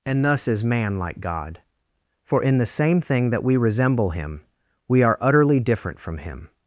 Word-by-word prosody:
And 135 +1 -1
thus 145 -3 +1
is 110 -3 -1
man 115 -4 -1
like 90 -2 -8
God; 80 -2 -8 0.6
for - - 0
in 135 0 +2
the 120 - +1
same 160 +9 +2
thing 125 -6 -1
that 120 - -2
we 130 0 +2
resemble 120 -2 +1
him, 75 -2 -9 0.4
we 125 +1 +3
are 115 -2 +3
utterly 145 +1 +4
different 115 -3 -3
from 80 -1 -11
him. 70 - -15
120 Hz, 190 wpm, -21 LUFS, 100-135 Hz, 0.6 s, utterly